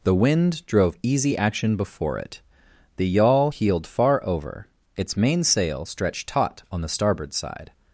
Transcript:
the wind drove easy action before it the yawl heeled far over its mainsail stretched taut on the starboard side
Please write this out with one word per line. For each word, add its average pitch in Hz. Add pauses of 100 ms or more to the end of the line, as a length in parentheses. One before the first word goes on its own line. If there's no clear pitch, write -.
the 95
wind 160
drove 95
easy 135
action 107
before 80
it - (560)
the 92
yawl 123
heeled 95
far 135
over 80 (280)
its -
mainsail 101
stretched -
taut -
on 87
the 80
starboard 85
side - (220)